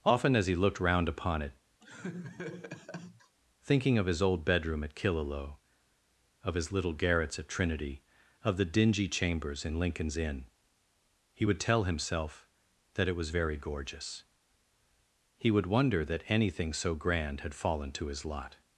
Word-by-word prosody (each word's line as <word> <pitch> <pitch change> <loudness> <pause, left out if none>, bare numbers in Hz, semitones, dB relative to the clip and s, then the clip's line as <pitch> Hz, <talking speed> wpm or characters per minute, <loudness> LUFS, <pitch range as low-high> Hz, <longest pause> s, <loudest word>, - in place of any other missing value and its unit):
Often 125 +2 +6
as 105 -5 +4
he 95 - +3
looked 100 +2 +2
round 90 -1 +4
upon 85 -2 -2
it, 70 - -8 2.1
thinking 135 -4 +4
of 100 - +1
his 90 -1 +1
old 90 -5 +2
bedroom 80 -4 +2
at 75 0 -8
Killaloe, 75 -6 -2 0.8
of - - -3
his 85 -1 -2
little 90 -4 0
garrets 85 -1 +2
at - - -10
Trinity, 75 -5 -2 0.4
of - - +1
the 100 - +3
dingy 105 +2 +4
chambers 80 -5 -1
in 80 0 -3
Lincoln's 85 -3 -2
Inn, 75 -6 -4 0.9
he 110 - 0
would 105 -1 +3
tell 115 -2 +3
himself 80 -2 -3 0.5
that 95 -1 +1
it 90 - 0
was 80 -3 -3
very 80 -2 0
gorgeous. 70 0 -8 1.1
He 115 - +3
would 105 -3 +3
wonder 115 - +4
that 80 +1 -4
anything 95 -7 +1
so 85 +1 -1
grand 75 -3 -1
had - - -7
fallen 75 -4 -2
to - - -5
his 70 +1 -7
lot. 70 -5 -8
85 Hz, 155 wpm, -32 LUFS, 75-95 Hz, 2.1 s, Often